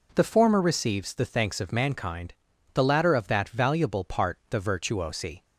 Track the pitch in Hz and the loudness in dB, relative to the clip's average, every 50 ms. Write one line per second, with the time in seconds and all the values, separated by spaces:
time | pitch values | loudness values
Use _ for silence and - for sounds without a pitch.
0 | _ _ - - - - - 220 226 226 208 196 175 175 151 - - 123 101 98 | _ _ 0 0 0 4 4 4 6 6 4 4 2 2 0 0 -2 -2 -2 -2
1 | 92 - - - 123 - - 123 110 95 - - 104 - - 113 131 143 139 - | -4 -8 -6 -6 -6 -2 0 -2 0 0 -2 -6 -6 -4 -2 -2 -2 -2 -4 -6
2 | - 90 85 85 87 87 - _ _ _ _ _ _ _ _ 139 131 135 143 151 | -6 -8 -8 -8 -10 -12 -14 _ _ _ _ _ _ _ _ 0 2 2 2 4
3 | 165 175 156 123 101 - 113 101 98 - - 117 123 131 151 165 160 113 - 98 | 4 4 2 2 0 0 0 0 0 -2 -2 0 0 0 2 0 0 0 -2 -4
4 | 90 _ - - 101 90 85 _ _ _ - 110 87 104 98 87 - - 120 95 | -6 _ 0 0 0 0 0 _ _ _ -6 -4 -2 -2 -4 -2 -4 -4 -4 -4
5 | 85 80 82 - - 85 - - _ _ _ | -4 -4 -6 -8 -8 -10 -10 -12 _ _ _